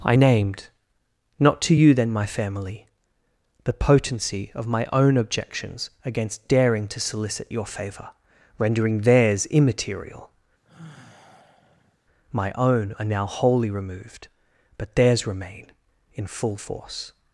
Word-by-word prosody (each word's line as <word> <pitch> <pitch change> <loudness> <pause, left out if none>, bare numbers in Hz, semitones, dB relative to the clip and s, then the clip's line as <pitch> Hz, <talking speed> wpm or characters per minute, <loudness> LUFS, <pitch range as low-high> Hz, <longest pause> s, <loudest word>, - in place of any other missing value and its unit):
I 120 - +4
named 115 -7 +4 0.7
not 145 0 +5
to 170 - +5
you, 155 -2 +8
then, 120 -2 +1
my 105 -2 -2
family, 100 -2 -7 0.8
the - - -2
potency 120 -8 +1
of 115 - -8
my 115 0 -2
own 135 0 +5
objections 115 -3 -4 0.2
against 110 -3 -6
daring 120 -6 +3
to 110 - -10
solicit 110 -2 -5
your 115 -3 -5
favour 100 0 -11 0.5
rendering 110 0 0
theirs 110 -4 +5
immaterial; 145 -8 -1 2.0
my 95 0 -3
own 120 -4 +1
are 110 - -5
now 100 -2 -2
wholly 125 0 +1
removed, 95 -2 -11 0.5
but - - -12
theirs 125 -2 +4
remain 95 -1 -10 0.4
in 105 -2 -8
full 105 +1 -5
force. 105 - -11
110 Hz, 120 wpm, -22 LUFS, 100-125 Hz, 2.0 s, you